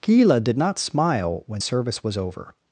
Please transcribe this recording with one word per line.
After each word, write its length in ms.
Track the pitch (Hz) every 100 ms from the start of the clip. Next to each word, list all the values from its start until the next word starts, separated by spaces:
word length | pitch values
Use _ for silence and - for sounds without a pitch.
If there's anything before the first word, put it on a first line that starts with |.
Gila 380 | - 233 226 123
did 180 | 113 117
not 220 | 175 190
smile 640 | - - 165 123 85 82
when 160 | - 104
service 460 | - 127 120 -
was 140 | 110 101
over. 360 | 92 90 - _ _